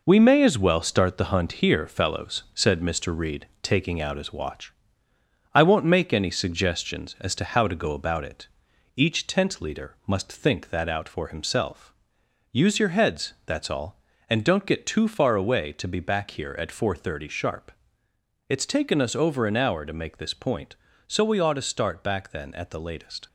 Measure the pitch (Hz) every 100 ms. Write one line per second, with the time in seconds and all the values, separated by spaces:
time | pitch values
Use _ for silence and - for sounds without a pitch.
0 | - 208 233 285 269 120 92 82 - -
1 | 92 - 92 95 85 - 196 98 78 -
2 | 80 78 73 - - - 110 87 87 80
3 | - 82 78 71 - _ - 101 92 85
4 | 73 71 76 73 67 - - _ _ _
5 | _ _ _ _ _ 139 160 202 165 180
6 | 165 110 92 - 90 82 92 82 - 78
7 | 78 - 95 - 98 120 104 82 80 73
8 | 80 82 69 - - _ _ _ _ -
9 | 170 - - - 190 - 80 71 - _
10 | - 98 - - 156 92 - 85 82 80
11 | 82 - 78 80 - 131 76 - - _
12 | _ _ _ _ _ 117 190 - 208 180
13 | 185 78 - _ - 78 - 69 82 -
14 | _ _ _ 113 107 196 - 151 - -
15 | 220 - 135 107 98 123 73 - 95 90
16 | 78 101 - - 71 - 82 - 110 85
17 | 92 76 76 - 123 - - _ _ _
18 | _ _ _ _ _ 135 - 277 285 160
19 | 120 - 165 135 107 110 131 85 76 80
20 | 80 - 78 - 127 98 67 - _ _
21 | _ - 220 214 160 139 - - 107 80
22 | 101 98 - 78 71 - 87 80 82 80
23 | - - -